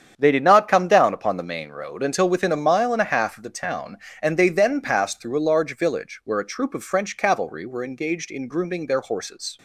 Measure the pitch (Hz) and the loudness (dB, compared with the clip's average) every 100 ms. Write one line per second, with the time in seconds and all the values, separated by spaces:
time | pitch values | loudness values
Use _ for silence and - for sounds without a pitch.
0 | _ _ 143 139 151 208 208 190 180 196 | _ _ 4 6 6 6 6 0 6 6
1 | 120 95 - 92 87 82 76 73 73 73 | 6 2 -2 -2 -4 -8 -8 -12 -12 -6
2 | 139 139 185 180 185 151 151 185 247 226 | -4 0 0 2 0 0 2 2 2 0
3 | 202 127 110 - 113 - 185 95 69 101 | 0 0 -2 -6 -14 -8 -6 -6 -10 -16
4 | - - 156 160 185 165 202 285 - 110 | -20 -4 -2 2 2 4 2 0 0 0
5 | 98 - 117 143 156 156 156 135 165 113 | 0 -6 -6 -2 2 0 0 -2 -2 -2
6 | - - - 104 101 - 269 139 - 185 | -8 -16 -4 -4 -4 -6 -6 -6 -4 -4
7 | 202 - 202 170 82 78 92 127 127 127 | -4 -2 0 0 -2 -8 -10 -8 -8 -6
8 | 156 170 - 139 127 151 175 175 143 135 | -4 -4 -6 -10 -6 -4 -4 -6 -2 -2
9 | - 101 - - - - | -2 -6 -6 -12 -14 -12